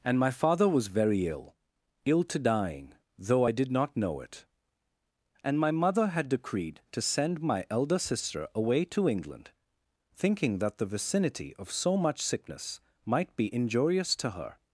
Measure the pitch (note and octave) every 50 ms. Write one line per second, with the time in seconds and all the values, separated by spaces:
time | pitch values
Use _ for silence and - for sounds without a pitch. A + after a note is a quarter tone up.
0 | - B2 B2 B2+ B2+ C3 B2+ - - D#3+ E3+ E3 G#3 G3+ E3+ C3+ G#2+ G2 F2+ G#2+
1 | G#2+ G#2+ G#2 G2 F2+ E2 D#2 C2+ B1 - _ _ _ _ _ _ _ _ _ _
2 | _ C#3 D#3 E3+ F3 - - D#3 B2+ A#2 A2+ G#2+ G2+ F2 D2+ C#2 C#2 C2+ - _
3 | _ _ _ - F#2+ G2+ B2 B2+ B2 A#2 A2+ A#2+ C3+ C3 B2+ B2+ C#3 D3 _ A#2+
4 | G#2 F2+ D2+ C2+ B1+ - - - - _ _ _ _ _ _ _ _ _ _ _
5 | _ _ _ _ _ _ _ _ - C#3 C#3+ D3+ D#3 D#3 D#3 D#3+ E3+ F#3 F#3+ A3+
6 | A3 G3+ E3 E3+ D3+ C3 C3+ B2 - - - G2 E2+ D#2+ D2+ - _ _ - A#2+
7 | - - - - C#3+ E3 F3+ D3+ D#3+ D#3 A2 F#2+ - _ G#2 A#2 C#3 D3 E3+ -
8 | - - C3 - - - - D#2 D2+ - _ A2 A2 A2+ B2 D3 F3+ - - G#3
9 | G3 D3+ A2 F#2 D#2 D2 C2+ A1+ - - _ _ _ _ _ _ _ _ _ _
10 | _ _ _ - - G3 G#3+ - - B2 G2+ F#2 G#2 G#2 - - A2+ F#2+ G#2 G2+
11 | - - - G3+ F#3+ C#3+ - - D2 C#2 - - F#2+ - - - - F3+ F#3 G3
12 | F3 D#3 C#3 - - - - - _ - C#2 - - - - - _ _ _ _
13 | _ A2 A#2+ D3 F3+ - _ - A2 G#2 - A#2+ B2 A2+ A2+ A#2+ C3+ E3 F3+ F#3+
14 | F3+ - - - - B2 F#2+ E2+ C2+ G#1+ - _ _ _